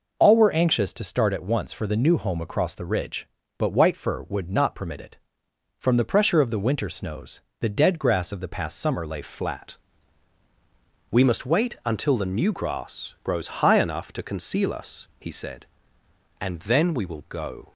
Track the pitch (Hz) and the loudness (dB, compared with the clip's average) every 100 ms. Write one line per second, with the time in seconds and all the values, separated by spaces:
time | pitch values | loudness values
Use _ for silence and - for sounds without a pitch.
0 | _ _ 160 226 214 151 170 - 98 - | _ _ 6 8 6 4 2 2 0 -2
1 | 104 - 107 95 92 110 76 - 104 104 | -2 2 0 0 0 -2 -2 -4 -2 2
2 | 139 160 104 85 82 - 90 - 87 101 | 2 2 0 -4 -2 -2 -2 -4 -4 -4
3 | - - - _ _ _ 107 101 175 156 | -4 -10 -12 _ _ _ 0 4 2 2
4 | 117 69 69 98 87 107 143 - 87 73 | -6 -6 -4 -6 -2 -2 -2 -4 -8 -8
5 | - - _ _ _ _ _ _ 131 120 | -12 -18 _ _ _ _ _ _ 2 2
6 | 113 202 208 165 123 110 104 147 95 - | 4 2 4 2 2 0 0 -2 -4 -4
7 | 85 71 65 - _ _ 113 104 156 165 | -6 -8 -10 -14 _ _ -4 2 2 2
8 | 127 98 87 95 87 - 80 - 156 120 | 2 2 0 -6 -6 -6 -4 -2 -2 -2
9 | 82 78 73 - 87 69 - - _ _ | -4 -6 -8 -6 -6 -6 -12 -20 _ _
10 | _ _ _ _ _ _ _ _ _ _ | _ _ _ _ _ _ _ _ _ _
11 | _ 113 131 113 123 175 240 - - 110 | _ 4 4 2 0 0 0 -4 -4 -2
12 | - 123 95 98 190 185 82 69 60 - | 0 0 0 0 0 0 -4 -4 -8 -12
13 | - - - 87 - - 156 214 92 78 | -14 -8 -4 -4 -4 0 4 4 2 -2
14 | - - - 95 - 196 202 71 - - | -6 -10 -6 -4 -2 0 -2 -4 -8 -12
15 | - _ 85 - 73 64 - _ _ _ | -14 _ -8 -6 -8 -10 -18 _ _ _
16 | _ _ _ _ 98 85 101 127 175 147 | _ _ _ _ -6 -4 0 2 2 0
17 | 90 78 - 85 76 60 - | -4 -8 -8 -6 -6 -8 -14